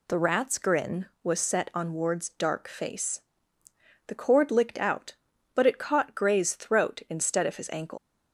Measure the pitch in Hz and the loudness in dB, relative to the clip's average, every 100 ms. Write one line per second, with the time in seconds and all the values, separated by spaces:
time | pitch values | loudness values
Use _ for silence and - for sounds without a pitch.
0 | - 175 170 180 262 - 196 165 - 175 | -2 0 2 0 -2 -2 2 2 0 -6
1 | 190 _ 175 170 - 185 - 175 170 160 | -8 _ -2 0 0 0 -2 -6 -4 -2
2 | 165 170 - _ 160 - - - 160 - | -2 -2 -6 _ -2 -2 -8 -10 -8 -6
3 | - - _ _ _ _ - _ _ _ | -8 -8 _ _ _ _ -20 _ _ _
4 | - 208 - 269 285 226 233 - 202 - | -14 -6 4 4 6 2 0 -2 -2 -2
5 | - - _ _ _ - 254 - - 294 | -6 -20 _ _ _ 2 2 2 0 0
6 | - - 202 202 175 - - 220 - - | 0 0 2 2 0 -4 2 2 2 -4
7 | - 160 - 190 175 - - 160 160 - | -8 -4 0 0 -2 -4 -10 -8 -10 -14
8 | _ _ _ | _ _ _